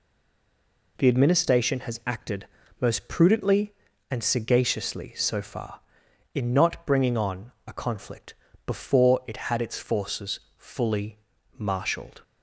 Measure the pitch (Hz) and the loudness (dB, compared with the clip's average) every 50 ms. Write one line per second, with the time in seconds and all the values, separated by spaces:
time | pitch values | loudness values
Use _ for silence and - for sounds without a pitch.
0 | _ _ _ _ _ _ _ _ _ _ _ _ _ _ _ _ _ _ _ - | _ _ _ _ _ _ _ _ _ _ _ _ _ _ _ _ _ _ _ 2
1 | 131 127 120 127 135 156 180 - - - 127 123 120 - 147 123 - 123 113 - | 2 4 6 6 4 4 4 2 2 2 2 2 2 0 -4 -4 -6 -8 -10 -8
2 | _ 123 117 - _ - 104 98 - _ _ _ _ _ _ _ 131 120 113 - | _ -8 -8 -6 _ -6 -6 -6 -8 _ _ _ _ _ _ _ 0 0 0 -2
3 | _ - - - 165 185 220 208 - 98 98 101 208 208 _ _ _ _ _ _ | _ -10 2 4 6 6 6 4 4 2 2 2 2 -4 _ _ _ _ _ _
4 | _ _ 135 120 - - - 123 110 - 123 127 127 - - 110 - - - 90 | _ _ -6 -4 -2 -2 -2 -2 2 4 4 4 4 2 -2 -4 -6 -8 -8 -8
5 | - 117 - - - - 113 104 98 - - 101 101 - - - _ _ _ _ | -10 -10 -8 -6 -4 -2 -2 -4 -6 -6 -10 -10 -10 -10 -14 -18 _ _ _ _
6 | _ _ _ _ _ _ _ - 120 120 123 135 160 170 - - - - 139 135 | _ _ _ _ _ _ _ -4 -2 2 4 4 4 4 2 -6 -2 0 2 2
7 | 131 123 120 113 107 98 92 92 101 120 _ _ _ - - - - 120 113 101 | 2 2 2 0 -2 -2 -4 -8 -12 -18 _ _ _ -14 -12 -6 -4 -4 -4 -4
8 | - - - - _ - - _ _ _ - - _ - - - - - - 127 | -8 -14 -16 -16 _ -20 -20 _ _ _ -20 -10 _ -6 -6 -6 -2 2 4 6
9 | 127 127 127 127 - - 110 - - - 120 113 117 110 - - - - 117 104 | 6 6 4 2 0 -10 -12 -10 -6 -4 -2 -2 -2 -6 -6 -14 -4 -2 -2 -2
10 | 98 - - - 101 101 - - _ _ _ _ - - - - 123 113 107 104 | -2 -4 -8 -10 -8 -8 -8 -10 _ _ _ _ -20 -14 -4 -2 0 0 0 -2
11 | 101 107 - _ _ _ _ _ _ _ _ - 110 101 95 92 92 - - - | -4 -6 -10 _ _ _ _ _ _ _ _ -6 -4 -2 -2 -2 -4 -6 -6 -6
12 | - - - - _ _ _ _ | -10 -14 -18 -20 _ _ _ _